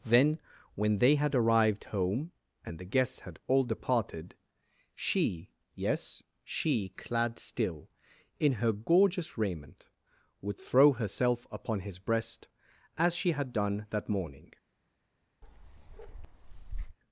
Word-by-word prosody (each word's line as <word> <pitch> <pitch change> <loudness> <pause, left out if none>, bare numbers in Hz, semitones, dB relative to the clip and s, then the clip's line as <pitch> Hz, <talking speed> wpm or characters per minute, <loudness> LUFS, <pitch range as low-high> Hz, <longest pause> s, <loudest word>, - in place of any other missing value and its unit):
Then, 135 +7 +5 0.4
when 105 0 +1
they 125 +8 +6
had 150 -1 0
arrived 115 -3 +3
home 105 - -2 0.3
and 85 - -8
the 90 - -8
guests 130 +6 +1
had - - -11
all 135 +1 +4
departed, 110 -8 -2 0.6
she, 85 0 -1 0.2
yes, - - -2 0.2
she, 115 -11 -1
clad 115 +5 -2
still - - -2 0.5
in 145 -3 +3
her 115 -1 +1
gorgeous 175 - +2
raiment, 90 -10 -4 0.5
would 100 0 -4
throw 140 +3 +6
herself 120 +1 0
upon 105 -1 -4
his 95 -2 -8
breast 115 +3 -1 0.5
as 170 +1 +3
she 175 -1 +2
had 140 -4 -4
done 105 -1 -1
that 105 -1 -3
morning 90 -9 -4
115 Hz, 115 wpm, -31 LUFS, 100-135 Hz, 0.6 s, they